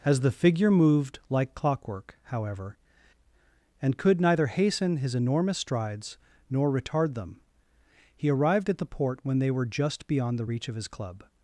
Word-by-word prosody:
As 145 -2 +4
the 135 -1 +3
figure 175 - +4
moved 150 -7 +4
like 130 0 -1
clockwork, 120 -10 -4
however, 105 -4 -7 1.0
and 135 -2 0
could 195 +1 +4
neither 170 -3 +4
hasten 185 - +1
his 135 -2 -3
enormous 155 +10 +1
strides 110 -9 -5 0.3
nor 140 +2 +1
retard 150 +2 -1
them, 95 -7 -11 0.7
he 150 - -1
arrived 160 +9 +2
at 195 - 0
the 180 - -4
port 130 -3 -3
when 130 -1 0
they 135 0 +1
were 130 -1 -1
just 145 +6 -3
beyond 120 -5 -1
the 115 - -4
reach 115 +4 -6
of 115 - -7
his 110 -4 -6
club. 100 +1 -13
135 Hz, 170 wpm, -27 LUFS, 120-160 Hz, 1.0 s, As